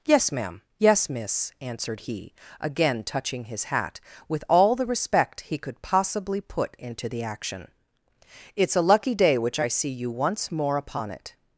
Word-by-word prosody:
"Yes, 300 - +6
ma'am; 110 -7 -6 0.2
yes, 215 -4 +6
miss," 115 -7 -2
answered 115 -3 -6
he, 110 -3 -9 0.3
again 145 -6 0
touching 130 +2 -4
his 110 -2 -5
hat, - - -2 0.3
with 155 -1 -4
all 190 +8 +7
the 260 0 -1
respect 245 -1 +1
he - - -5
could - - -12
possibly 195 +1 0
put - - -5
into 120 -1 -8
the 115 0 -5
action. 105 -5 -7 0.9
"It's 190 -1 +2
a 180 - +5
lucky 215 +8 +5
day 185 - +5
which 120 0 -1
I - - +2
see 140 +5 0
you 125 -2 -5
once 145 - -2
more 145 -3 0
upon 125 -7 -6
it." 95 - -13
140 Hz, 170 wpm, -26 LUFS, 115-190 Hz, 0.9 s, all